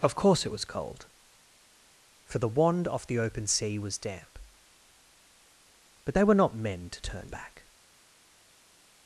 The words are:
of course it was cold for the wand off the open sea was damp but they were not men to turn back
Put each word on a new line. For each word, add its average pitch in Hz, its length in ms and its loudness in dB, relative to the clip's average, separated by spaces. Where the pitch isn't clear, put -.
of 143 140 2
course - 320 4
it - 40 -4
was 104 140 -8
cold - 440 -10
for - 140 -8
the 113 100 0
wand 170 400 2
off - 180 -6
the 120 120 -2
open 113 280 -2
sea 104 320 -2
was 101 200 -6
damp 95 400 -12
but 139 100 -4
they 190 100 6
were 208 120 8
not 180 200 4
men 95 340 -6
to - 120 -12
turn 85 280 -10
back - 400 -16